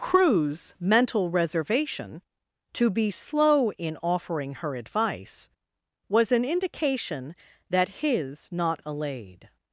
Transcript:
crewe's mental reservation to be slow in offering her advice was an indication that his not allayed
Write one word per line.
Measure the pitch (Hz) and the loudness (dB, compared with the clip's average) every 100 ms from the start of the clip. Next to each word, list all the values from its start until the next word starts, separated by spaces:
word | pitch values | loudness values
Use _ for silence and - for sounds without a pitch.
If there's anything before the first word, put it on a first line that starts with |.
crewe's | - 370 359 196 147 151 - - | 4 4 6 4 2 -2 -8 -4
mental | 180 220 247 220 175 | 2 4 4 0 0
reservation | 175 170 170 151 240 302 - 104 147 _ _ _ _ _ | 0 0 -2 0 -2 0 -6 -8 -12 _ _ _ _ _
to | - 240 | 0 2
be | 190 214 | 2 0
slow | - - 302 302 294 233 | -2 -4 2 4 4 2
in | - 165 156 | -2 -6 -2
offering | 170 175 - 160 139 | -2 -2 -2 -4 -4
her | 139 156 | -6 -6
advice | 127 117 208 220 98 95 - - _ _ _ _ _ _ | -6 -4 -2 0 -2 -10 -16 -18 _ _ _ _ _ _
was | 214 226 | 2 4
an | 233 | 2
indication | 247 349 359 - 285 269 - 139 131 - - _ _ | 2 -2 -2 -2 -2 -2 -4 -6 -6 -12 -20 _ _
that | 185 185 - | 0 0 -2
his | 302 226 135 147 - | 0 0 -2 -8 -8
not | 175 165 160 | -2 0 -2
allayed | 151 147 147 131 98 90 - _ _ | -6 -4 -4 -6 -10 -18 -20 _ _